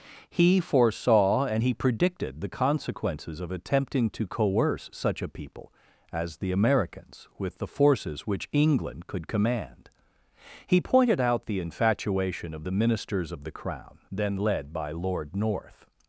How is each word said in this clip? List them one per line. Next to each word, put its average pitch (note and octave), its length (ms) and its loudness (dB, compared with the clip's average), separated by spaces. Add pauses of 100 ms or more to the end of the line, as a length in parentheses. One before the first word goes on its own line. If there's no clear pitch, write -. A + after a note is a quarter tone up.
(280)
He F3+ 300 4
foresaw A#2 840 4
and A2+ 180 0
he B2 120 2
predicted A2+ 680 0
the F2 100 -6
consequences G#2 920 -4
of F2 100 -6
attempting B2 600 0
to G#2+ 160 -4
coerce A2 680 0
such - 280 -2
a F2+ 60 -4
people - 460 -12 (400)
as E2+ 240 -4
the F#2 160 -2
Americans G#2+ 720 0 (100)
with F#2 200 -6
the G2 100 -6
forces B2+ 580 0
which G2+ 280 -4
England C#3 540 0
could F2+ 200 -6
command. G#2+ 640 -2 (760)
He F3+ 140 4
pointed A#3+ 420 4
out B2 280 0
the G2 120 -2
infatuation F#2+ 920 -2
of D#2 140 -8
the F#2 80 -2
ministers G2+ 580 0
of C#2 140 -10
the D2 80 -8
crown, - 460 -10 (120)
then G2+ 240 -2
led F#2 380 -2
by D2+ 180 -4
Lord E2+ 460 -4
North. G#2 500 -4 (220)